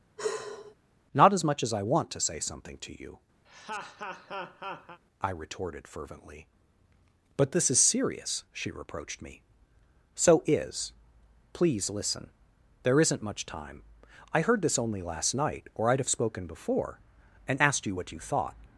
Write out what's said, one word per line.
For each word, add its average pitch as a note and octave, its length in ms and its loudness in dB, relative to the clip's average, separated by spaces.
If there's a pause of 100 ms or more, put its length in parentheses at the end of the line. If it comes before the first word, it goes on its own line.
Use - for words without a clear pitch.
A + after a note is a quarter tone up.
(1120)
"Not F3+ 200 10
as E3 100 0
much D3 180 0
as A2+ 120 0
I G#2 80 0
want B2 300 0
to E2 80 -12
say D#2+ 180 -2
something C2+ 400 -10
to C#2+ 240 -14
you," C#2+ 160 -14 (2000)
I G2 80 0
retorted D#2+ 580 -8
fervently. D2+ 600 -14 (880)
"But C#3 140 2
this E3+ 180 0
is B2 100 4
serious," - 720 0
she - 200 -8
reproached - 500 -10
me. C#2 220 -16 (720)
"So - 320 6
is" F#2 460 0 (600)
"Please B2+ 380 2
listen. - 400 -6 (540)
There B2+ 140 6
isn't D#3 220 4
much G#2 240 -8
time. D2 380 -12 (500)
I D#3 80 4
heard G#3+ 220 2
this D3 160 2
only A2 240 -2
last E2 320 -4
night, B2 400 -2
or A2+ 160 2
I'd C3+ 80 4
have C3 100 -2
spoken A2 380 -2
before, - 520 -4 (480)
and C#3 160 4
asked C#3+ 280 4
you F#2+ 80 -2
what F2+ 180 -6
you D#2+ 80 -12
thought. - 380 -2 (200)